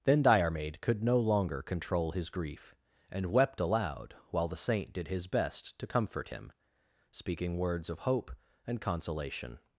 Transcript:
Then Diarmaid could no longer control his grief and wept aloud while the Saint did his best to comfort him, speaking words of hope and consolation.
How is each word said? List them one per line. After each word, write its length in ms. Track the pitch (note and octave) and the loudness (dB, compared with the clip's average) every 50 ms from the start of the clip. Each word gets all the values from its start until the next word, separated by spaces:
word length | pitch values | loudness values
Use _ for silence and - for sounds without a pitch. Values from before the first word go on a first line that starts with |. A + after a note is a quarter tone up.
| _ | _
Then 200 | - C#3+ D3+ C3+ | 6 4 6 8
Diarmaid 580 | C3 A2 G2+ F2 E2 E2 D#2 D2+ D#2 D#2 - | 6 6 6 6 2 0 -2 -4 -4 -6 -2
could 220 | - - A#2 G#2 A2 | 0 0 0 2 2
no 140 | A#2+ B2 B2 | 4 4 4
longer 420 | A2+ A2 G#2+ G2+ F#2+ D#2 D2 C2+ | 4 4 4 4 4 2 -2 -4
control 500 | - - F#2 F2 - - F#2 F2 E2 D#2+ | -4 -4 -4 -4 -2 0 0 0 2 0
his 200 | D#2 F#2 E2+ - | 0 -2 -4 -2
grief 440 | - F2+ E2 D2 C#2+ - - - - _ _ _ _ _ _ _ | -4 -4 -4 -4 -6 -10 -16 -20 -20 _ _ _ _ _ _ _
and 200 | - G2 F#2+ F2 | -6 -4 -2 2
wept 280 | - B2+ C3+ - - - | 4 4 4 4 2 -2
aloud 560 | F2 E2 G#2 A2+ G#2 D#2 C#2 A1 A1 - - - - _ | 0 2 2 0 0 -2 -4 -8 -10 -14 -16 -20 -12 _
while 160 | - E2+ E2 | 0 0 0
the 100 | D#2+ E2 | 0 -2
Saint 360 | - - - A#2 G#2 F2 - - | -4 0 0 0 0 -2 -4 -6
did 160 | F2+ E2 D#2+ | -8 -4 -2
his 180 | F#2+ F#2 F2 | -4 -4 -4
best 500 | - - A#2+ E2+ C#2+ - - - - - | 0 0 0 0 0 -4 -8 -12 -12 -10
to 100 | - - | -10 -12
comfort 420 | - - B2 A2 - - - - | -2 0 -2 -2 0 -4 -8 -8
him, 240 | - A#1 - G#2 G2 - _ _ _ _ _ _ _ _ _ _ _ | -8 -10 -10 -12 -14 -18 _ _ _ _ _ _ _ _ _ _ _
speaking 460 | - - - F#2+ F2 E2 F2 F2 F2 | -16 -8 -4 -4 -2 -2 -2 -2 0
words 320 | F2 F2+ F2 F2 E2+ E2 - | 0 0 0 0 -2 -4 -6
of 100 | E2 - | -8 -4
hope 320 | - B2+ C3 A#2+ - - - - _ _ _ _ _ | -2 0 0 0 -2 -8 -14 -16 _ _ _ _ _
and 140 | - A#2+ A2+ | -6 -6 -4
consolation. 800 | - G2+ F2 E2+ - - D#2 D#2 D2 C#2 - - - A#1+ A#1 - _ _ _ | -2 -2 -2 -2 -2 -4 -4 -4 -4 -6 -6 -8 -10 -10 -12 -14 _ _ _